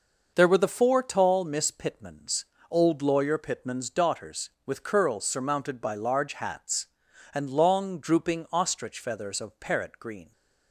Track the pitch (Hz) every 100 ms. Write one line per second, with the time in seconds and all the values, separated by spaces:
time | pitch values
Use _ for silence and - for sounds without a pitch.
0 | _ _ _ - 175 185 185 - 247 262
1 | 254 196 185 185 175 147 - - 156 _
2 | 95 76 - - - _ _ 170 170 147
3 | 143 139 143 151 - 123 127 127 123 -
4 | 170 143 78 - - _ - 139 - 208
5 | 170 104 - 139 131 147 135 127 113 104
6 | 117 135 147 - 104 - - - - _
7 | _ - - 143 139 135 170 190 196 180
8 | - 165 170 165 156 165 185 - 110 -
9 | - 107 101 98 107 _ - 151 92 -
10 | 120 104 78 _ _ _ _